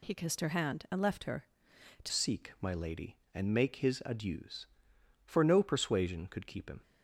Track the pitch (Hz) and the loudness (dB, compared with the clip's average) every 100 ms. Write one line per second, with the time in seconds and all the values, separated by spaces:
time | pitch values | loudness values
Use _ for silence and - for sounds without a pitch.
0 | - 196 170 - 160 175 151 131 - 185 | -8 -6 -4 -2 0 0 0 -4 -4 0
1 | 202 - - - - _ _ - - - | 0 0 -6 -6 -8 _ _ -20 -20 -14
2 | - - - 110 - - 95 87 82 82 | -4 -2 0 -2 -6 -6 -4 -2 -4 -6
3 | 90 - _ 87 98 110 131 - 131 131 | -10 -14 _ -4 2 4 2 2 0 0
4 | - 113 101 76 - - - _ _ _ | -6 -4 -4 -4 -8 -16 -16 _ _ _
5 | _ _ _ 165 160 190 196 139 - 101 | _ _ _ 4 8 6 6 0 2 2
6 | 90 85 92 - - 104 - 69 _ _ | 2 -2 -6 -8 -8 -10 -10 -14 _ _